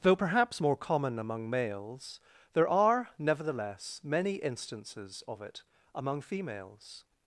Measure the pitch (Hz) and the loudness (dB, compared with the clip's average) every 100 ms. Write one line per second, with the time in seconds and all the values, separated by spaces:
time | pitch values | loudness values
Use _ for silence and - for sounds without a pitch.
0 | 190 190 190 220 240 - 151 139 - 156 | 6 6 4 4 2 2 2 2 2 0
1 | 139 117 110 113 113 127 117 101 104 131 | 2 -2 -4 -6 -2 0 0 -4 -10 -14
2 | - - _ - _ 160 165 180 214 240 | -16 -18 _ -20 _ 2 4 6 6 4
3 | 240 - 151 147 151 127 104 98 - - | -2 -2 0 0 0 -2 -6 -8 -14 -12
4 | 147 151 196 196 143 120 - 113 104 110 | -2 0 0 -2 -4 -6 -10 -12 -12 -14
5 | 98 98 - 104 104 - _ _ _ - | -12 -14 -12 -10 -12 -14 _ _ _ -6
6 | 135 143 - 190 170 104 95 104 - - | -4 -4 -6 -6 -6 -8 -12 -16 -20 -20
7 | _ _ | _ _